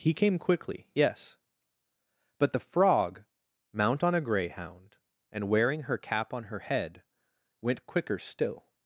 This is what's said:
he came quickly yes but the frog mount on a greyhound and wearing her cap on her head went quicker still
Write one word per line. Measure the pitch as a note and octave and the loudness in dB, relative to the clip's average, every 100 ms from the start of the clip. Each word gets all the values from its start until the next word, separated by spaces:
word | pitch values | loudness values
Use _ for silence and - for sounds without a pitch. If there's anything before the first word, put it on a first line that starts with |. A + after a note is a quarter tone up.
he | - | 0
came | D#3+ G#3 F3+ | 2 0 2
quickly | - F3 - - _ | 0 0 -2 -12 _
yes | C#3+ C3+ - - _ _ _ _ _ _ _ _ _ _ _ | 0 0 0 -20 _ _ _ _ _ _ _ _ _ _ _
but | C#3+ | 0
the | D3+ | 0
frog | - E3+ F#3+ B2+ F2+ F#2 - _ _ _ _ | -2 4 6 6 2 -6 -20 _ _ _ _
mount | G#2 G#2+ C#3 | 0 2 2
on | F3 | 0
a | F3 | 0
greyhound | B2+ G#2 F2 - E2+ F2+ F#2+ _ _ _ _ | 0 -2 -2 -6 -12 -14 -20 _ _ _ _
and | G#2+ G2+ | -6 0
wearing | G#2+ A#2+ D#3 | 2 2 -2
her | C#3 B2 | -4 -6
cap | - G#2+ A2+ | -2 -4 -2
on | B2 | -8
her | G#2 G#2 | -8 -12
head | - C3 E2 F2+ _ _ _ _ _ _ | -4 -4 -4 -12 _ _ _ _ _ _
went | A#2 B2 | -4 -4
quicker | - F3 - | -4 -4 -2
still | - - - A#2 - _ _ | -6 -6 -4 -4 -4 _ _